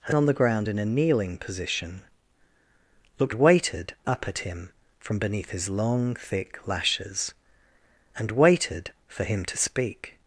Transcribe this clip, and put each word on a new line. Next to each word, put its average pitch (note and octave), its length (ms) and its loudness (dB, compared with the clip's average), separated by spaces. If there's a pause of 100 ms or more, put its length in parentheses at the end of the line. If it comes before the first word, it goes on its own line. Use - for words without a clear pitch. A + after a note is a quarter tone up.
A - 80 0
on D3 120 4
the C#3+ 60 4
ground A2+ 360 2
in G#2+ 100 -2
a G#2 80 -2
kneeling A2+ 520 2
position, F2+ 680 -8 (1160)
looked C3 160 2
waited D#3+ 600 4 (120)
up - 220 -2
at G2 120 -6
him F2 320 -10 (280)
from G#2+ 200 -4
beneath G2+ 320 -4
his F#2 180 -6
long A#2+ 460 0
thick - 520 -6
lashes, - 680 -4 (840)
and G#2+ 140 -4
waited C#3+ 600 4 (160)
for - 160 -6
him G2 220 -2
to - 120 -10
speak. - 600 -4 (100)